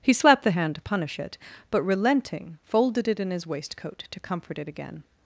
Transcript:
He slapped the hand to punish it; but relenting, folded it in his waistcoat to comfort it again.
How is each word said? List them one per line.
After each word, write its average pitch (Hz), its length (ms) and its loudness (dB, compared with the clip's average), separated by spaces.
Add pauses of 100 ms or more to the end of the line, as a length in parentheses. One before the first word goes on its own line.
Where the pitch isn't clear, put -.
He 262 100 4
slapped 277 300 6
the 214 80 4
hand 165 260 0
to - 60 -14
punish 175 400 -4
it; - 200 -10 (320)
but 208 100 2
relenting, 190 840 0
folded 233 420 2
it 208 100 0
in 190 120 -4
his 175 160 -4
waistcoat - 640 -8
to - 100 -14
comfort 170 380 -8
it 151 100 -10
again. 151 340 -12 (220)